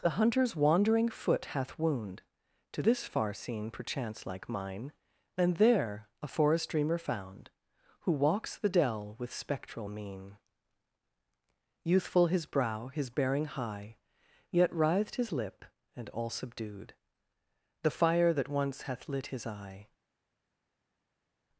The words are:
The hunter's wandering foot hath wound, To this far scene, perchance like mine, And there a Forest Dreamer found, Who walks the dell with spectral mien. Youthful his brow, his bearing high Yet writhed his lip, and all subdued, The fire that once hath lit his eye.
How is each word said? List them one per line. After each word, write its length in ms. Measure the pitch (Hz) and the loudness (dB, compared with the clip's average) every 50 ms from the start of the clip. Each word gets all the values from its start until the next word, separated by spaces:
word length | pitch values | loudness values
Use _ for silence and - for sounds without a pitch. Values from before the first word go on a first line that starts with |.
The 160 | - 170 139 | 0 0 2
hunter's 380 | 170 240 233 220 262 262 240 - | 4 2 4 4 4 2 2 2
wandering 540 | 156 147 147 160 185 208 220 220 226 226 233 | 4 6 6 6 6 6 4 4 4 2 0
foot 440 | - - - - 147 - - - - | -2 -2 2 2 2 2 0 -4 -2
hath 240 | 143 131 - - | -4 -4 -4 -4
wound, 460 | - 160 160 147 123 107 98 92 - _ _ _ _ _ _ _ _ _ _ | -2 0 0 0 0 -4 -6 -8 -10 _ _ _ _ _ _ _ _ _ _
To 100 | - - | -6 2
this 240 | 143 208 247 - - | 2 2 2 2 -2
far 300 | - - 135 110 104 104 | -4 0 0 0 0 -2
scene, 360 | - - - 117 107 107 110 | -6 -8 -6 -6 -4 -6 -6
perchance 560 | - - 120 - - 143 123 110 107 - - | -6 -8 -8 -6 -4 -4 -4 -4 -6 -8 -8
like 220 | 104 92 95 - | -8 -8 -8 -6
mine, 460 | - 117 101 95 95 95 98 120 143 _ _ _ _ _ _ _ _ _ | -4 -4 -4 -4 -4 -6 -6 -8 -10 _ _ _ _ _ _ _ _ _
And 220 | - 180 180 175 | 0 2 2 4
there 500 | 170 208 240 240 180 123 107 104 110 - _ _ _ | 4 4 6 6 4 0 -2 -6 -8 -12 _ _ _
a 60 | - | -12
Forest 420 | - - - 151 147 160 165 - - | -6 0 2 4 4 4 2 -2 -2
Dreamer 280 | - 151 147 156 165 | 0 0 0 0 0
found, 520 | 170 - - 123 104 95 92 98 101 117 - _ _ _ _ _ _ _ _ _ _ | -2 -2 -4 -4 -4 -6 -10 -14 -16 -18 -20 _ _ _ _ _ _ _ _ _ _
Who 120 | _ - 160 | _ 0 2
walks 420 | 135 139 151 180 220 - - - | 2 2 2 2 0 -4 -8 -8
the 140 | - - 196 | -2 -2 2
dell 480 | 175 185 147 123 113 107 104 104 107 110 | 4 4 4 4 0 -4 -6 -8 -6 -8
with 120 | 123 120 | -8 -6
spectral 580 | - - - - 139 131 - - - 123 107 | -6 -10 -4 -4 -4 -4 -4 -12 -10 -8 -8
mien. 500 | 101 104 107 104 101 98 95 95 98 101 _ _ _ _ _ _ _ _ _ _ _ _ _ _ _ _ _ _ _ _ _ _ _ _ _ _ _ _ _ | -6 -8 -8 -8 -8 -8 -10 -12 -14 -18 _ _ _ _ _ _ _ _ _ _ _ _ _ _ _ _ _ _ _ _ _ _ _ _ _ _ _ _ _
Youthful 460 | _ 165 175 190 - - - 180 175 | _ 2 2 2 2 4 4 4 6
his 180 | 160 175 175 156 | 6 4 0 -2
brow, 420 | - - 139 127 113 110 110 117 | 0 0 0 2 2 -2 -4 -6
his 220 | 131 - 156 135 123 | -6 -4 -4 -4 -2
bearing 360 | - 147 135 131 135 143 156 | 0 0 0 2 2 0 -2
high 500 | 147 - 139 123 110 104 101 101 107 113 _ _ _ _ _ _ _ _ _ _ _ | -2 -4 -4 -4 -4 -4 -8 -10 -12 -16 _ _ _ _ _ _ _ _ _ _ _
Yet 200 | - 175 180 - - | 2 2 2 2 2
writhed 420 | 165 156 156 170 196 214 - - | 2 2 4 4 2 0 -2 -2
his 160 | - 240 - | -4 -2 -2
lip, 320 | 170 131 110 101 _ _ - - _ _ _ _ _ | -2 -4 -4 -4 _ _ -20 -20 _ _ _ _ _
and 140 | 135 113 - | -10 -10 -8
all 200 | - - 117 117 | -6 -6 -4 -4
subdued, 640 | - - - 120 - - 113 107 104 98 - - - _ _ _ _ _ _ _ _ _ _ _ _ _ _ _ _ _ | -4 -6 -8 -10 -8 -8 -8 -8 -8 -12 -14 -16 -18 _ _ _ _ _ _ _ _ _ _ _ _ _ _ _ _ _
The 80 | - 151 | -2 -2
fire 440 | - - 170 160 170 175 175 170 160 | 2 4 4 4 6 6 4 4 4
that 160 | 143 127 - | 2 0 0
once 320 | 143 143 139 139 135 - | 0 0 0 0 -2 -6
hath 260 | - - 127 - - | -6 -6 -6 -6 -6
lit 200 | - 139 139 - | -6 -6 -6 -4
his 180 | - 135 120 - | -6 -8 -6 -6
eye. 420 | 117 104 101 98 98 95 98 104 _ _ _ _ _ _ _ _ _ _ _ _ _ _ _ _ _ _ _ _ _ _ _ _ _ _ _ _ _ _ _ _ _ _ | -6 -8 -6 -10 -12 -12 -14 -16 _ _ _ _ _ _ _ _ _ _ _ _ _ _ _ _ _ _ _ _ _ _ _ _ _ _ _ _ _ _ _ _ _ _